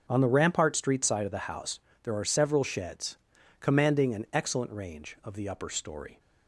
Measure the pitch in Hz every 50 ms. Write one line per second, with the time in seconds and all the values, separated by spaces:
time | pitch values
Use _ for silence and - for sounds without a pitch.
0 | _ - 123 127 135 120 123 143 156 175 - - 165 156 - - - 139 135 131
1 | - - 117 104 104 98 98 95 - - 82 - - - - - _ _ _ _
2 | _ 120 107 104 101 - - 151 147 143 147 143 131 - - 107 90 82 73 -
3 | - - - _ _ _ _ _ _ - _ _ - 147 139 143 147 151 151 143
4 | 139 127 113 101 113 _ - 151 - - - 131 120 - 104 104 98 - - 113
5 | 113 - - _ - 113 98 107 101 98 92 - - 80 - - - 87 76 76
6 | 69 - - _ _ _ _ _ _